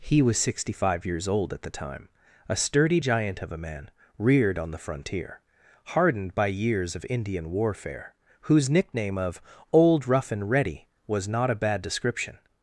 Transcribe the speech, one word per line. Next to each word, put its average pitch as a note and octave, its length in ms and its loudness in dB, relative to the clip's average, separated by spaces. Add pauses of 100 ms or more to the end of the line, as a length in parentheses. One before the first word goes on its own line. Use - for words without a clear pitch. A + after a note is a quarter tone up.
He D3 200 4
was A#2 140 4
sixty - 360 -4
five F#2 320 -2
years F2 220 -2
old G2 260 -2
at D2 80 -10
the - 80 -10
time, C#2 400 -12 (400)
a - 60 0
sturdy D#3+ 440 2
giant A2+ 460 -2
of - 80 -8
a E2 60 -8
man, D#2+ 340 -12 (260)
reared A2 400 4
on E2 140 -4
the D#2+ 80 -8
frontier, D#2+ 640 -8 (460)
hardened A2 480 0
by G#2 120 2
years G2 480 0
of E2+ 140 -8
Indian G2 420 -4
warfare, F#2 640 -4 (280)
whose D3 260 4
nickname A2+ 500 0
of F#2 220 -2 (320)
"Old D#3+ 340 6
Rough B2+ 240 2
and G2+ 180 -4
Ready" A2 380 0 (200)
was G2+ 200 -2
not A#2+ 240 0
a A2+ 40 0
bad G#2 260 0
description. - 580 -4 (240)